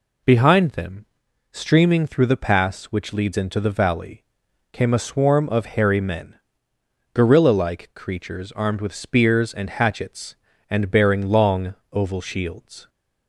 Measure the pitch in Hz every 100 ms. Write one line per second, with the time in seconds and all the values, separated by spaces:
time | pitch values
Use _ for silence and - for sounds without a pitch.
0 | _ _ - 120 139 190 170 104 87 101
1 | - _ _ _ _ - - 156 175 170
2 | 156 - 120 131 - 98 95 - - 107
3 | - 101 104 98 95 107 104 101 92 85
4 | 90 - _ _ _ _ _ - 123 120
5 | - - 139 147 151 117 - - 104 98
6 | 98 82 80 _ _ _ _ _ _ _
7 | _ - 120 147 160 101 85 87 - -
8 | - 90 - 92 92 - 107 104 101 -
9 | - 123 113 113 117 - 98 - 113 -
10 | - - - _ _ _ _ 104 98 110
11 | 101 101 98 107 104 92 92 - _ 104
12 | 95 92 - 98 85 87 _ - _ _
13 | _ _